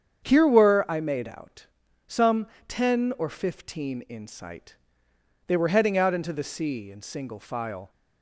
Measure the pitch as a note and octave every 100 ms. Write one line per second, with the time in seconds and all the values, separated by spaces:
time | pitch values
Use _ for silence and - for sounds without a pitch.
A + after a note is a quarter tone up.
0 | _ _ - C#4 D#4+ A3+ G#3 G3+ - D#3+
1 | D#3 C3+ A2 - - - _ _ _ _
2 | _ - A3+ A3 G#3+ - - - B3 A#3+
3 | B3 B3 D#3 - F#3 - - D#3 C#3 B2
4 | - A#2 G#2+ - F2 F2 - _ _ _
5 | _ _ _ _ - F3+ E3 G#3 G#3+ F#3+
6 | F#3 F3+ D#3+ D3 C#3 - D#3 B2+ G2 G2
7 | - D3 C3 G#2 - A#2+ A2+ F#2+ G2+ _
8 | _ _